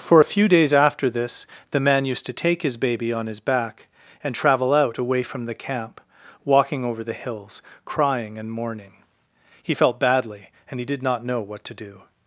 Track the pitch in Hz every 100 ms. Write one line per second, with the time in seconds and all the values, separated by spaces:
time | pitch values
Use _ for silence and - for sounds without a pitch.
0 | - 165 151 - 208 170 151 143 147 -
1 | 131 117 123 - - - _ 143 139 139
2 | 135 123 - - 170 170 147 117 127 117
3 | 117 113 110 107 - 131 117 - _ _
4 | - _ 143 - 151 131 127 147 135 113
5 | 123 127 123 127 117 113 - 131 113 -
6 | _ _ - - 143 139 135 139 123 113
7 | 110 110 131 107 101 - - - - -
8 | 143 127 107 107 110 113 117 110 98 _
9 | _ _ _ _ _ _ - 147 139 120
10 | 127 131 120 104 98 _ - 127 123 139
11 | 131 123 120 123 101 104 - 104 104 98
12 | - _